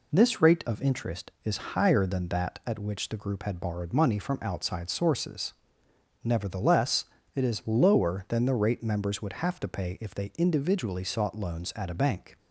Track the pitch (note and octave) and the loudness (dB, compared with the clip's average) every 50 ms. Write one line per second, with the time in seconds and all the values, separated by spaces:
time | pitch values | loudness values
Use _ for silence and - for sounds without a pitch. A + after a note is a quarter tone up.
0 | _ _ - D#3 A#3 A#3+ - - D#3+ D#3+ E3+ E3 - - G#2+ - C3 C#3 B2+ - | _ _ 6 6 6 6 6 6 8 8 8 6 2 -4 -2 0 0 0 0 0
1 | - F#2 E2 - - - _ _ _ A2 G2+ - - - - F#3 G3 G3 D3 G#2+ | -4 -6 -6 -6 -10 -16 _ _ _ -4 -4 -2 -6 -4 0 2 4 6 6 4
2 | G2 F#2 F#2 F#2 F2+ F2 F2+ F2+ F2+ - - - _ - - - G2+ G#2 G#2 - | 4 2 0 -2 0 0 0 0 0 -2 -4 -8 _ -6 -6 -4 -4 -6 -4 -6
3 | - - A#2 G#2 - G2+ G2+ F#2+ - G#2 F#2 F2 - F2+ E2 F2 F2 E2 G#2+ C#3 | -6 -6 -6 -6 -4 -4 -4 -2 -4 -6 -4 -2 -4 -4 -4 -4 -4 -2 2 2
4 | D#3+ C3+ G#2+ G#2 - - C#3 C3 - G#2 F2+ F2 - - - F2 E2+ - - - | 4 4 2 0 -2 -4 -6 -4 -2 -4 -4 -4 -4 -6 -6 -6 -6 -6 -4 0
5 | E3+ E3+ C#3 - - - - - - - - _ _ _ _ _ _ _ _ _ | 0 0 0 0 -4 -10 -10 -10 -12 -12 -12 _ _ _ _ _ _ _ _ _
6 | _ _ _ _ - A#2 A#2+ G#2+ G#2 F#2+ E2 F#2 G2+ D3+ F3 C3 A#2 - - - | _ _ _ _ -2 0 0 0 0 -4 -6 -2 2 4 4 4 2 0 -2 -6
7 | - _ _ _ _ _ _ C#3 B2+ B2 A2 - - A2+ A2 A#2 D#3 G3 G#3 A#2+ | -6 _ _ _ _ _ _ -2 -2 -2 -2 -4 -2 0 2 4 4 6 4 4
8 | F#2 E2+ F2+ F#2+ F#2 _ A#2+ A#2 A#2+ C3 C3 A2+ G2+ A2 A#2 - - A2 G#2+ G#2 | 2 2 -2 -4 -4 _ -2 0 2 2 2 2 2 0 0 0 -2 -2 -2 0
9 | G2 G2+ G2+ - A2 G2 - - - F3+ F3 - - F#2+ - - F#2+ F2+ F2+ - | 0 -2 -4 -4 -6 -8 -6 -2 -2 -4 -2 -2 -6 -6 -4 -4 -4 -4 -4 -6
10 | A2+ G2+ - - G2+ G2+ _ - E3+ F3+ E3 C#3+ C#3+ E3 G3 F#3+ - G2+ F2+ F#2 | -8 -8 -6 -6 -6 -6 _ 0 0 2 2 2 2 0 0 0 0 -4 -4 -4
11 | F2+ - - A2+ G#2+ G2 - G#2+ G2+ F2 E2+ E2 F2 - - - G2+ F2 E2+ F2+ | -4 -4 -2 0 -2 -2 -2 -4 -4 -4 -4 -4 -6 -6 -6 -6 -6 -6 -2 0
12 | C3+ C#3+ G2+ F2 _ - - _ _ _ | 0 0 0 -2 _ -18 -20 _ _ _